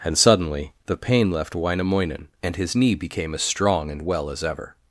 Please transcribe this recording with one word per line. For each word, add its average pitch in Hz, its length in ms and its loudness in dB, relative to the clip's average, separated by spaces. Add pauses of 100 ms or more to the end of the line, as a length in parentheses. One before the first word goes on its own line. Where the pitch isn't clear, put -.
And 82 140 -2
suddenly 80 560 4 (140)
the 85 100 -2
pain 120 340 2
left 78 240 -4
Wainamoinen 90 720 0 (140)
and 85 140 -4
his 92 200 -2
knee 123 200 4
became 80 380 -6
as 78 100 -4
strong 85 480 2
and 73 100 -8
well 80 280 -2
as 71 140 -6
ever. - 320 -6 (160)